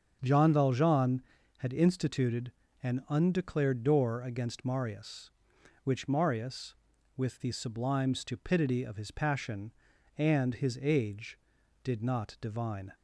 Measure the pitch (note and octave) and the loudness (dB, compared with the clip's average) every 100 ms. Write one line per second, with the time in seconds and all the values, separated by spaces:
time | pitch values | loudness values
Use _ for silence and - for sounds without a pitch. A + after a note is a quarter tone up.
0 | _ _ B2+ C#3+ D#3+ D3 C#3 B2 E3 D3 | _ _ 2 6 6 6 4 4 4 4
1 | B2+ B2+ - _ _ _ B2+ C3 F3 F3 | 4 0 -6 _ _ _ -6 4 4 4
2 | D3+ - B2 A#2+ B2 _ _ _ B2+ B2 | -4 0 0 -2 -6 _ _ _ -4 -4
3 | - D3 F3 F#3 - D#3 C#3 B2+ B2 D3+ | -2 2 2 2 -2 0 0 2 4 4
4 | A#2+ A#2 B2+ A#2+ A#2+ - B2+ C3 A#2+ G2+ | 4 -2 -6 -4 -6 -4 -4 -2 -4 -6
5 | - - - _ _ _ - _ - B2+ | -14 -18 -20 _ _ _ -20 _ -4 -2
6 | - C#3 E3+ A2+ B2 - - _ _ _ | 0 0 2 0 -6 -10 -16 _ _ _
7 | _ - B2+ - B2+ - B2+ A2+ B2 C3+ | _ -4 -4 -2 -6 -4 -8 -4 -2 0
8 | C3 B2+ - A#2+ - F3+ C#3 B2 B2+ G#2 | 0 -2 -6 -10 0 2 2 0 -4 -10
9 | G#2 - D3+ C#3 - G2+ G#2+ _ _ _ | -10 -4 -2 -2 -4 -8 -10 _ _ _
10 | _ - D#3 D3 B2+ B2 C#3 B2 C#3 D#3 | _ 0 2 4 2 0 -2 -2 0 0
11 | G#2+ G2+ A2+ - _ _ _ _ - A2+ | 0 -8 -14 -18 _ _ _ _ -6 -4
12 | A#2 B2 G2+ - A#2 A2 A#2 G2+ G2 - | -2 -2 -6 -10 -8 -6 -6 -6 -10 -16